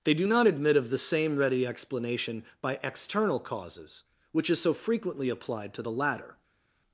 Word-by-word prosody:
They 155 - +5
do 175 +4 +1
not 230 +3 +6
admit 150 -4 +4
of 125 -5 -1
the 135 - 0
same 155 -1 +2
ready 130 -2 +2
explanation 120 -2 -4 0.2
by 135 -1 -3
external 205 +9 0
causes - - -9 0.3
which 160 +1 +1
is 165 -1 +5
so 165 - +4
frequently 180 - -3
applied 110 -4 -6
to - - -7
the 115 0 -5
latter. 140 +6 -2
145 Hz, 175 wpm, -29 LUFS, 125-170 Hz, 0.3 s, not